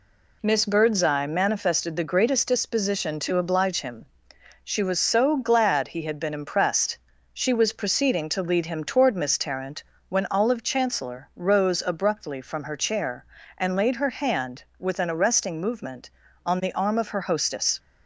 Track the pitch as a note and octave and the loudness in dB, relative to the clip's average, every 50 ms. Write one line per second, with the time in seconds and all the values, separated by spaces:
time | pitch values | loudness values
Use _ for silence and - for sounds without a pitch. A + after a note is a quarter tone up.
0 | _ _ _ _ _ _ _ _ - G#3+ A3 G#3+ - G#3 G3+ G#3 A3 A#3 A3 F#3+ | _ _ _ _ _ _ _ _ 0 0 2 2 2 2 4 4 4 4 4 2
1 | F3 D#3 C#3+ C#3+ C#3+ D3 D#3 F3 F#3+ G#3 G#3+ G#3 - F#3 D#3+ - - E3+ D#3 E3+ | 2 2 2 2 0 -2 0 0 2 0 0 0 0 0 0 0 -2 -4 -4 -4
2 | D#3+ D#3 - F#3 G#3+ B3 C#4 A3+ - - B3+ A#3+ - - - A3+ G3 G3 G3+ G3 | -4 2 2 2 4 4 2 0 2 0 0 0 0 -2 -2 -2 0 0 -2 -2
3 | - D#3+ D3+ D#3 - - F#3 F3+ F3 E3+ F#3 F#3 F#3+ F#3+ F3 - - B2+ A#2+ A2+ | -2 -4 -4 -4 -2 0 0 0 2 2 2 2 2 2 0 -4 -6 -6 -10 -10
4 | - - _ _ _ - - - - - - _ _ - - A3 G3+ F#3 F3+ - | -16 -20 _ _ _ -20 -20 -20 -20 -20 -20 _ _ -6 -2 -2 0 0 0 0
5 | - - - A3+ B3+ D4 D#4 C4+ A#3+ - A#3 A#3 A3 G3+ D#3 C#3+ C3 - - E3 | 0 2 2 4 4 4 2 0 2 2 4 4 4 4 2 2 0 -2 -6 -6
6 | D3+ D#3 D3+ D3 D#3+ D3+ D3+ D3 D3 - - G3+ F3+ D3 - - - - - _ | -4 -4 -4 -4 -4 -4 -4 -6 -8 -2 0 2 2 2 2 0 -2 -4 -6 _
7 | _ _ _ _ _ _ _ - - C4 B3 A3 A3+ G#3+ - - - F#3+ - - | _ _ _ _ _ _ _ -2 0 0 4 4 2 2 0 -4 -4 -2 0 2
8 | C#4 C4+ G#3+ E3 D3+ D#3 - G3 F3+ E3 F3+ F3 D#3+ D#3+ E3+ D#3 D#3 - - B3+ | 2 2 2 0 -2 -2 -4 -4 0 0 0 0 0 -2 -6 -6 -6 0 4 4
9 | C4 C4 G#3 F#3 D3+ C#3+ - - - D#3 C3+ C3+ C3 C3+ D3 - - _ _ _ | 4 4 4 2 -2 -2 -2 -2 -2 -4 -6 -6 -6 -8 -12 -14 -16 _ _ _
10 | _ _ F3+ F#3+ G3 - F#3+ G3 G#3+ A#3+ B3 A#3 - - - C4 C4 B3 - - | _ _ -2 -2 0 0 2 2 4 2 2 0 -2 -2 0 0 0 0 -2 -6
11 | - B2 B2 B2+ B2 _ _ - F3 F#3 G#3 G3+ F#3+ F#3 F3+ - - F3+ F3 D#3+ | -6 -8 -8 -10 -14 _ _ -4 2 4 4 6 4 4 2 0 -2 -4 -4 0
12 | F#3+ G#3 G#3+ G#3 - D#3 C#3+ C3 B2+ - - D3+ C#3 D3 D3+ D3 - - G#3+ G#3 | 0 0 0 0 -6 -8 -8 -8 -8 -6 -8 -8 -6 -6 -6 -4 -4 -2 -2 -2
13 | E3 C3 B2 C3+ - - - - - - - _ F#3 F#3 F#3 F#3+ G#3 B3 B3+ A3+ | -2 -2 -4 -8 -14 -20 -20 -20 -20 -20 -8 _ -2 -2 0 2 2 0 0 0
14 | C#4+ C4 - - D4 C4 G3 C#3 B2+ B2+ B2 - - _ _ _ F#3 F#3+ F3+ - | -2 -4 -2 -2 -2 0 0 0 -2 -4 -8 -14 -18 _ _ _ -4 -2 0 0
15 | F3+ E3+ E3 D#3+ F#3 A#3 A3+ - - F#3+ E3 D#3 E3+ G#3+ B3 - - C3 C3 B2 | -2 -2 2 2 2 2 2 0 -2 -2 -6 -4 -4 -4 -4 -6 -8 -10 -10 -12
16 | - - _ _ _ _ _ _ _ F3 F3+ F#3 F#3 F#3 - F#3 F#3+ G#3 A3 A#3 | -16 -20 _ _ _ _ _ _ _ -2 0 0 0 -2 -2 0 0 0 0 0
17 | G#3+ - - G3 F3 - E3+ D3 - - - - - - - - _ _ _ _ | -2 -2 -4 -6 -2 -2 -2 0 -2 -4 -4 -2 -2 -2 -4 -4 _ _ _ _
18 | _ | _